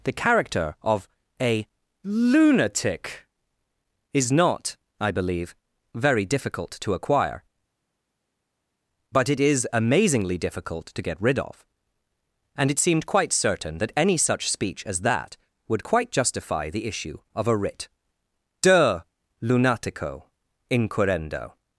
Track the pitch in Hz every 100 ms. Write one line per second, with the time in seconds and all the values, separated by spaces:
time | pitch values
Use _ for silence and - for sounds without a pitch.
0 | - - 233 233 147 95 80 - 110 107
1 | - _ _ _ 127 110 107 _ _ _
2 | 190 214 240 302 311 240 110 - 110 87
3 | - - _ _ _ _ _ _ _ _
4 | _ 139 120 147 175 107 - - _ _
5 | 104 98 92 87 87 - _ _ _ 117
6 | 143 117 98 135 110 - 85 - - 95
7 | - 143 85 55 _ _ _ _ _ _
8 | _ _ _ _ _ _ _ _ _ _
9 | _ 135 123 139 143 139 117 117 113 151
10 | 220 131 92 90 90 - - 82 - -
11 | 90 80 110 127 - - _ _ _ _
12 | _ _ _ _ _ - 139 143 - 160
13 | - 202 156 - 113 90 78 80 107 -
14 | 185 170 - 104 - - 101 - 110 92
15 | 113 107 - - _ _ - 110 - 226
16 | 247 - 123 - - 80 78 101 107 -
17 | 80 71 _ - 110 110 95 - - _
18 | _ _ _ _ _ _ 185 185 135 87
19 | - _ _ _ 117 123 127 117 98 -
20 | 76 67 _ _ _ _ _ 123 107 -
21 | 98 90 78 73 58 _ _